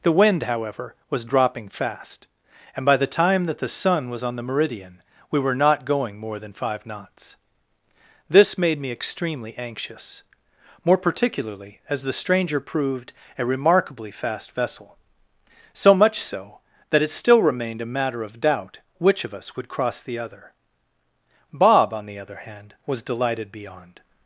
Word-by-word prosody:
The 170 - +4
wind, 195 0 +5
however, 115 0 -6
was 120 - -3
dropping 125 -3 +1
fast; - - -7 0.5
and 130 - -6
by 140 -1 +6
the 135 +1 0
time 180 +4 +2
that 160 -3 -5
the - - -3
sun 180 -9 +2
was 120 0 -7
on 120 0 -4
the 120 - -8
meridian 120 -9 -4 0.3
we 150 - +1
were 135 -2 0
not 145 0 +3
going 135 -7 -2
more 110 0 -8
than 105 0 -14
five 105 +1 -6
knots. 105 -4 -11 0.9
This 200 +5 +8
made 165 -5 0
me 135 -2 -5
extremely 120 -2 -5
anxious; 120 -3 -8 0.6
more 180 +2 +5
particularly 110 - -3
as 145 -2 -2
the 135 -1 -3
stranger 180 -5 +2
proved 135 -3 -4 0.2
a 125 - -2
remarkably 135 - +1
fast - - -6
vessel; - - -5 0.7
so 200 - +7
much 215 +3 +5
so, - - -1 0.3
that 150 -1 +4
it 155 - 0
still 235 +6 +6
remained 115 -2 -1
a 115 +2 -8
matter 130 -4 -2
of 110 +2 -14
doubt 150 -3 -1 0.2
which 190 +2 +3
of - - -9
us - - -8
would - - -9
cross - - -2
the 120 - -8
other. 115 -1 -12 1.0
Bob, - - +6
on 105 -1 -8
the 100 -1 -12
other 100 0 -13
hand, 105 -2 -16
was 130 -5 -4
delighted 115 -4 -3
beyond 95 -4 -17
125 Hz, 165 wpm, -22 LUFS, 110-155 Hz, 1.0 s, This